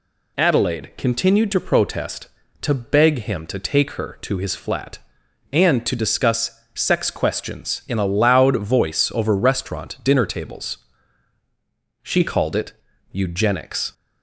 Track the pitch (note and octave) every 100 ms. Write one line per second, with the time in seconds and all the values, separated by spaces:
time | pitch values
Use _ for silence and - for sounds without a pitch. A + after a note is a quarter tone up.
0 | _ _ _ - E3 D3+ F#2+ D#2+ - -
1 | B2+ A#2+ F#3 G3+ A3 F#3 - B2+ G#2 -
2 | D2 - - _ _ _ - C#3 A#2 D3
3 | D#3+ C#3+ G#2+ F2 D#2+ F#2+ - C#3+ C#3+ -
4 | D#2+ - - F#2+ F#2+ - - F2 - -
5 | _ _ _ _ _ D3+ F#3 C3 - A#2
6 | A2 - A#2+ A2+ - _ _ - - E3+
7 | - - A2 - - D#2+ D2+ - - A2+
8 | G2+ G2+ A#2+ B2+ C3 B2+ G#2 B2 E2 -
9 | - - G#2+ G2 A#2+ C3+ - D#2 D#2 -
10 | C3 C#3 G#2 F#2 D2+ - - - _ _
11 | _ _ _ _ _ _ _ _ _ _
12 | - F3+ E3+ - D#2+ G2 - _ _ _
13 | _ G2 F#2 F2 G#2+ F2+ - - - _
14 | _ _